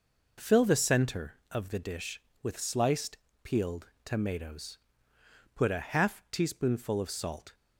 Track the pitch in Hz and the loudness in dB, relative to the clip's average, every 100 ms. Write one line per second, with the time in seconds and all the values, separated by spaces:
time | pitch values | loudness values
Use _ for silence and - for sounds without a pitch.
0 | _ _ _ - - 220 233 147 - 127 | _ _ _ -18 4 6 6 4 4 4
1 | 127 92 78 - _ 117 95 101 90 85 | 4 -2 -8 -14 _ -6 -4 -6 -6 -8
2 | - - _ _ 113 - - 123 123 151 | -8 -12 _ _ -6 -4 -4 2 2 2
3 | - - _ _ - 120 90 85 - _ | -4 -14 _ _ -2 0 0 -6 -12 _
4 | - 113 104 90 80 76 - - _ _ | -4 -2 0 -2 -6 -10 -14 -16 _ _
5 | _ _ _ - _ - 113 92 - 151 | _ _ _ -20 _ 0 0 0 -2 0
6 | 202 - _ - 165 - 131 120 - 101 | 0 -2 _ -2 -2 0 0 0 -2 -2
7 | 95 - 87 71 - _ _ | -2 -6 -6 -8 -14 _ _